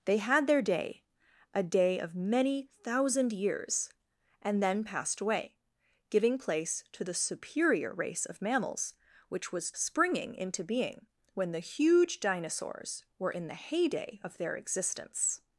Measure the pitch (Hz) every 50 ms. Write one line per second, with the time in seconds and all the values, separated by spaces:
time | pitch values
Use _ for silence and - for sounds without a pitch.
0 | _ - 202 220 202 226 262 302 285 285 294 285 214 202 180 165 - - - -
1 | _ _ _ _ _ _ _ _ _ _ _ 196 190 165 - 196 180 185 185 -
2 | - 165 170 180 180 202 226 254 262 269 277 277 269 - _ _ - 240 233 262
3 | 277 269 247 269 262 240 214 185 202 196 - - - - - - - - - _
4 | _ _ _ _ _ _ _ _ - 202 208 202 196 190 190 214 214 214 208 143
5 | - - - - 202 214 220 175 - - _ _ _ _ _ _ _ _ _ _
6 | _ _ - 214 202 233 254 262 - - 165 156 160 - - - - _ - -
7 | 185 180 175 - - - 170 147 - - - 294 339 330 247 160 135 - - -
8 | - - 170 - - - - - 185 208 262 262 180 - - - - - - _
9 | _ _ _ - _ _ 180 180 - - - 175 165 - - - - - _ 302
10 | 339 359 339 165 - - - - 185 185 180 - 175 170 226 254 208 - - -
11 | - _ _ _ _ _ _ 190 190 175 170 165 170 - - - 294 320 349 349
12 | 349 339 - - - 202 185 180 165 151 - - - - - - - - - -
13 | _ _ _ _ 190 180 - 175 170 151 - - - - 302 339 349 302 - 151
14 | - - 214 202 - 175 - - 175 160 - - - - - 185 180 - - -
15 | - - - - - - - - _ _ _